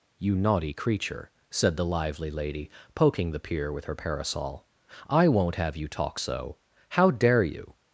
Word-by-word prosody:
'You 100 +2 0
naughty 95 -6 +1
creature,' 105 +4 -3 0.2
said - - +2
the 90 - 0
lively 80 -2 -3
lady, 75 0 -6 0.2
poking 100 - +3
the 75 - -5
peer 75 -2 -4
with 70 -1 -8
her - - -5
parasol; - - -5 0.4
'I 165 +5 +6
won't 95 - +3
have 80 -2 -3
you 75 0 -6
talk - - -4
so. - - -4 0.4
How 185 +1 +6
dare 120 -5 +5
you? 80 - -8
85 Hz, 165 wpm, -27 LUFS, 75-110 Hz, 0.4 s, I